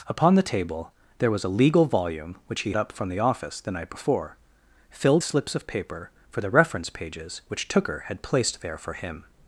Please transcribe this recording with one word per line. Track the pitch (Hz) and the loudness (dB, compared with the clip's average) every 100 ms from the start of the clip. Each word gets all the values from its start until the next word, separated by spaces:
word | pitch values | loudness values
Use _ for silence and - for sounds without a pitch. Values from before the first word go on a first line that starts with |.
| - | -8
Upon | - 160 | 2 6
the | 190 | 6
table | - 104 87 80 82 _ _ _ | 4 -2 -2 -6 -10 _ _ _
there | 120 | 0
was | 104 | 2
a | 95 | 0
legal | 98 139 165 | 4 6 6
volume | 156 107 87 80 80 92 _ | 4 2 0 -4 -8 -14 _
which | 113 | -6
he | 104 107 | -2 -2
up | 104 | -4
from | - 95 | -4 -4
the | 90 | 0
office | 120 117 73 - | 0 0 -8 -10
the | - | -8
night | 87 87 | -8 -8
before, | - - 113 78 - _ _ _ _ _ | -6 0 0 -2 -14 _ _ _ _ _
filled | - 139 156 | 0 4 4
slips | - 147 - | 4 -2 -2
of | - - | -8 -6
paper | 107 87 82 - _ _ | -8 -6 -12 -14 _ _
for | - | -6
the | 101 | 2
reference | 127 165 90 80 | 4 4 0 -8
pages | - 82 80 80 - _ | -10 -12 -10 -14 -14 _
which | - - | -10 0
Tooker | 196 196 - | 0 0 -8
had | - 104 | -8 -10
placed | - 139 110 - | -2 0 0 -4
there | 87 78 | -10 -10
for | - | -10
him. | 80 92 76 - _ | -10 -10 -12 -16 _